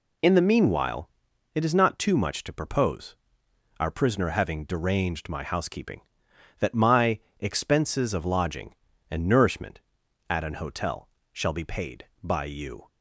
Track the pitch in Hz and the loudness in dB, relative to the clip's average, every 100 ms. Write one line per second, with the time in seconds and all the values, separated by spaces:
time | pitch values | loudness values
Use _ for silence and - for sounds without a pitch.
0 | _ _ 170 185 185 233 160 76 65 60 | _ _ 6 6 6 4 4 2 0 -4
1 | - _ _ _ _ 156 156 175 190 - | -10 _ _ _ _ -4 0 4 2 2
2 | - 170 80 - - - 78 - 110 - | 0 2 0 -4 -12 -10 -4 0 0 0
3 | - _ _ _ _ _ _ _ 80 - | -14 _ _ _ _ _ _ _ -4 0
4 | 131 98 85 80 92 78 76 87 90 98 | -2 0 -2 0 -2 -4 -6 -4 0 0
5 | 92 80 - 73 67 87 - - - - | 0 -4 -8 -8 -4 -6 -6 -10 -12 -16
6 | _ _ _ _ - _ - 117 110 123 | _ _ _ _ -20 _ -2 2 4 4
7 | 117 107 _ _ 104 - - 147 151 - | 4 -2 _ _ -6 -4 0 0 0 -2
8 | 120 95 87 92 87 69 50 _ _ _ | -2 -2 0 0 0 -6 -14 _ _ _
9 | _ 82 85 123 113 - - - _ _ | _ -4 4 6 4 2 -12 -16 _ _
10 | _ _ _ 82 78 78 76 - 87 57 | _ _ _ -4 -4 -8 -10 -6 -6 -6
11 | _ _ _ - 90 80 78 - 78 60 | _ _ _ -4 -2 -2 -6 -6 -6 -10
12 | - _ 87 85 73 71 71 57 - _ | -20 _ -4 -4 -4 -8 -10 -12 -18 _